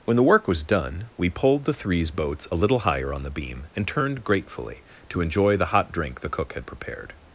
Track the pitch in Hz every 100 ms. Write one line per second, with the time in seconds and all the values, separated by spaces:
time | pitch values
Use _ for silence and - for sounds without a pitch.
0 | - 117 131 214 - 82 76 101 65 80
1 | 117 - 90 - 135 143 139 147 104 87
2 | 78 73 73 76 - 85 104 123 101 69
3 | 67 69 69 67 65 62 71 - 101 -
4 | 139 131 107 98 - - 57 - - -
5 | - 90 82 98 101 101 101 101 - 85
6 | 73 64 76 - - - - - - 58
7 | - - -